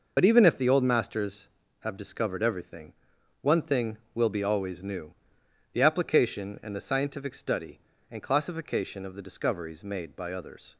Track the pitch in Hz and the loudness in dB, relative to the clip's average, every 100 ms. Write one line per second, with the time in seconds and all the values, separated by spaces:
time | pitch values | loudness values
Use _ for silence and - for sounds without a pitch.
0 | _ - 185 226 196 - 127 135 127 120 | _ 4 6 8 8 6 4 6 4 2
1 | 107 110 104 - - _ _ _ 110 98 | 0 -2 -4 -6 -20 _ _ _ -10 -8
2 | 101 - 110 90 113 92 - 85 78 _ | -12 -2 -2 0 -2 -2 -10 -14 -16 _
3 | _ _ _ _ 135 170 139 135 113 107 | _ _ _ _ 2 2 2 0 0 -6
4 | _ 117 113 101 98 104 95 87 98 95 | _ 0 2 2 2 0 0 -6 -6 -6
5 | 78 _ _ _ _ _ _ 117 143 180 | -8 _ _ _ _ _ _ 2 2 2
6 | 170 156 120 - 98 104 107 101 - 135 | 2 2 2 -2 -8 -8 -8 -8 -2 -2
7 | 143 143 135 - - 104 80 - _ _ | -2 -6 -10 -8 -4 -4 -4 -16 _ _
8 | _ 117 - 139 151 160 - 113 95 98 | _ -14 -2 0 0 -8 -4 -2 -2 -6
9 | 95 95 92 - 131 90 82 78 101 98 | -8 -10 -12 -4 -4 -4 -8 -10 -8 -8
10 | 80 73 87 92 73 - - | -8 -8 -8 -8 -10 -16 -20